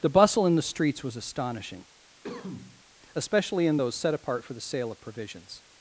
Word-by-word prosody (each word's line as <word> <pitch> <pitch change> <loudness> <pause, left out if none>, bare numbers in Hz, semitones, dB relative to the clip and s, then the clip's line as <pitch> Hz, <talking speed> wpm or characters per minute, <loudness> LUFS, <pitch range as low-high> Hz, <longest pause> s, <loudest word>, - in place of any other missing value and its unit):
The 160 - +3
bustle 205 +2 +7
in 170 - +5
the 160 - +3
streets 150 -2 -1
was 130 -3 -7
astonishing, 120 0 -7 1.3
especially 200 -4 +1
in 150 -2 +3
those 125 -4 0
set 165 -2 0
apart 125 -5 -4
for 135 - -11
the 115 - -14
sale 115 +2 -4
of - - -15
provisions. 105 -6 -13
140 Hz, 175 wpm, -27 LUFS, 120-170 Hz, 1.3 s, bustle